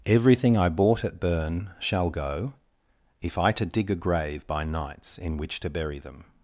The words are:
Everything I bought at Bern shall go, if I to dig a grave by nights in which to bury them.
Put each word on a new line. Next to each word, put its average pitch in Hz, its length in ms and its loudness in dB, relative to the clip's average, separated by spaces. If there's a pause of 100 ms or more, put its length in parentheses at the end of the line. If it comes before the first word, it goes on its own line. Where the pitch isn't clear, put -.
Everything 120 520 6
I 90 120 4
bought 98 360 2
at 87 140 -8
Bern 85 600 -2
shall 90 300 0
go, 78 440 -6 (680)
if 85 160 -6
I 87 140 4
to - 160 -2
dig 101 240 -2
a 98 40 2
grave 80 520 -2
by 76 160 -4
nights 78 560 -6
in 80 180 -6
which 76 240 -8
to 90 100 -6
bury 76 300 -6
them. 67 240 -18 (200)